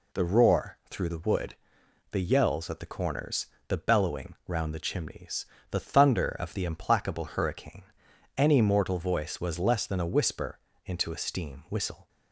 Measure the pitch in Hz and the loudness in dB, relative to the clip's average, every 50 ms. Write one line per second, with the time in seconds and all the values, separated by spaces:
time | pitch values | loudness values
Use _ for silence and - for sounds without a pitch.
0 | _ _ _ 101 90 85 92 117 123 107 87 76 - - - _ _ _ - - | _ _ _ -2 0 4 6 6 8 8 6 4 2 -4 -16 _ _ _ -6 -4
1 | 92 82 82 80 82 107 101 - - - - _ _ _ _ _ _ _ _ _ | -2 -2 -2 -4 0 0 0 0 -2 -6 -10 _ _ _ _ _ _ _ _ _
2 | _ _ - 98 90 87 123 139 123 82 71 80 - - - - - - - - | _ _ -4 -4 0 2 2 2 4 2 0 -2 -4 -6 -8 -8 -8 -12 -6 -4
3 | 92 82 73 - - - - - - _ _ _ _ _ 95 82 _ - 113 107 | -4 -2 -2 -4 -6 -6 -8 -8 -8 _ _ _ _ _ -6 -4 _ 2 4 4
4 | 98 85 73 69 67 - - _ _ - 87 82 80 78 78 80 - - - 92 | 4 2 -2 -4 -8 -10 -14 _ _ -4 -2 -2 -2 -2 -4 -6 -6 -6 -6 -6
5 | 82 - - - - - - - - _ - _ _ _ - 98 - - - 139 | -6 -6 -10 -14 -14 -10 -10 -10 -10 _ -20 _ _ _ -4 -4 -4 2 4 6
6 | 143 143 120 95 78 71 - - - - - 98 90 85 80 - - - 117 104 | 6 6 4 2 0 -2 -2 -4 -8 -6 -4 -4 -2 -2 -4 -6 0 2 0 2
7 | - - 78 80 80 - - - 87 78 73 - - - - - - - _ _ | 2 -4 -4 -4 -6 -6 -2 -2 -2 -2 -2 -6 -14 -16 -16 -16 -20 -20 _ _
8 | _ _ _ _ _ _ _ - 139 160 151 127 110 101 101 104 95 - 92 87 | _ _ _ _ _ _ _ 0 4 6 6 6 6 6 4 4 4 2 -2 -2
9 | 82 92 90 78 76 - - - 90 87 80 87 90 110 120 113 - - 98 90 | 0 0 0 0 -2 -4 -6 -4 -4 -4 -2 0 2 0 0 0 -2 -4 -2 -2
10 | 87 85 95 143 135 - - - 73 65 - _ _ _ _ _ _ - 90 87 | 0 0 0 0 0 0 -4 -4 -6 -6 -6 _ _ _ _ _ _ -8 -4 -4
11 | - - 80 - - - - 95 82 73 67 69 - - 101 104 - - - - | -4 -4 -4 -6 -8 -6 -6 -6 -6 -6 -10 -14 -10 -6 -6 -4 -4 -6 -10 -12
12 | - _ _ _ _ _ | -16 _ _ _ _ _